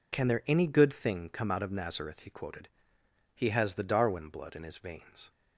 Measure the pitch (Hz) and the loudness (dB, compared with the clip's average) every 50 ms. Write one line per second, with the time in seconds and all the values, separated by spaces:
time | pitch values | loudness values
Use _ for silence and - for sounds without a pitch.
0 | _ _ - - 131 123 117 113 - - 151 165 180 156 139 151 147 143 135 - | _ _ -2 0 2 2 2 2 2 2 2 2 2 4 8 6 6 6 6 -4
1 | - 120 98 87 85 80 - - 113 101 92 95 101 95 98 98 87 85 - - | -4 -2 -2 -2 -6 -10 -6 -4 -2 -2 0 -2 -2 -4 -4 -4 -4 -4 -4 -4
2 | 76 78 78 - - - _ - - 76 - - - - _ _ _ _ _ _ | -6 -8 -10 -14 -18 -18 _ -10 -10 -10 -10 -12 -18 -20 _ _ _ _ _ _
3 | _ _ _ _ _ _ _ - 123 113 104 120 110 101 - - 98 92 107 107 | _ _ _ _ _ _ _ -2 0 2 2 2 0 0 -2 -4 -2 2 4 4
4 | 120 113 92 85 78 76 82 78 71 78 - 82 82 80 - - - 90 80 78 | 4 4 2 -2 -8 -10 -12 -12 -12 -10 -12 -10 -10 -10 -10 -10 -12 -12 -14 -14
5 | - - - - - - _ _ _ _ _ | -18 -20 -18 -18 -18 -18 _ _ _ _ _